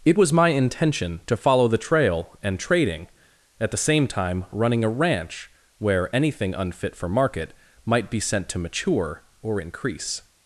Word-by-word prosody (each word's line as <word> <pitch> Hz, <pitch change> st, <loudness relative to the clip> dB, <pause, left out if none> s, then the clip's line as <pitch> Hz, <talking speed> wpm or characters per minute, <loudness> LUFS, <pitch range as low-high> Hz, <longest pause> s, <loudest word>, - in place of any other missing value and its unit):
It 165 Hz, +5 st, +5 dB
was 195 Hz, -6 st, +5 dB
my 170 Hz, 0 st, +7 dB
intention 130 Hz, -, 0 dB
to 120 Hz, -, +1 dB
follow 130 Hz, -2 st, +5 dB
the 115 Hz, -1 st, 0 dB
trail 90 Hz, -, +1 dB
and 100 Hz, -2 st, -3 dB
trading, 90 Hz, -, 0 dB, 0.5 s
at -, -, -2 dB
the -, -, -3 dB
same 155 Hz, -3 st, +4 dB
time 90 Hz, -3 st, -3 dB
running 115 Hz, +2 st, +1 dB
a -, -, +2 dB
ranch 115 Hz, -, -1 dB, 0.3 s
where 100 Hz, +1 st, 0 dB
anything 125 Hz, -9 st, 0 dB
unfit 90 Hz, -1 st, -6 dB
for 90 Hz, -, -7 dB
market 105 Hz, -7 st, -1 dB, 0.3 s
might 115 Hz, +1 st, 0 dB
be 115 Hz, -, -2 dB
sent 100 Hz, -2 st, -1 dB
to -, -, -4 dB
mature 85 Hz, -1 st, -2 dB, 0.2 s
or 110 Hz, -2 st, -3 dB
increase. 85 Hz, -2 st, -6 dB
110 Hz, 165 wpm, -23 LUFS, 90-140 Hz, 0.5 s, my